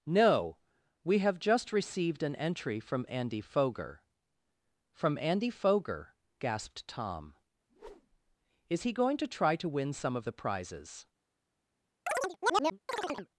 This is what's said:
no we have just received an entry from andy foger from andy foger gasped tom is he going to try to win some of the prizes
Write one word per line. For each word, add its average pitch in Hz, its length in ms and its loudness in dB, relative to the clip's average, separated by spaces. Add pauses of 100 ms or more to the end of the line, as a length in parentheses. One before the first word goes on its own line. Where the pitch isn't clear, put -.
no 156 500 4 (460)
we 196 160 4
have 196 180 2
just 214 340 2
received 175 520 0
an 147 140 0
entry 139 420 -2
from 127 280 -2
andy 120 320 -4
foger 107 600 0 (920)
from 151 280 0
andy 196 320 0
foger 180 640 0 (240)
gasped - 480 -6
tom 80 480 -8 (1300)
is 170 140 -2
he 240 120 -2
going 254 260 2
to 302 80 -2
try 165 300 2
to 170 120 -4
win 143 240 -2
some 127 240 -2
of 113 80 -4
the 113 100 -4
prizes 90 760 -8 (2250)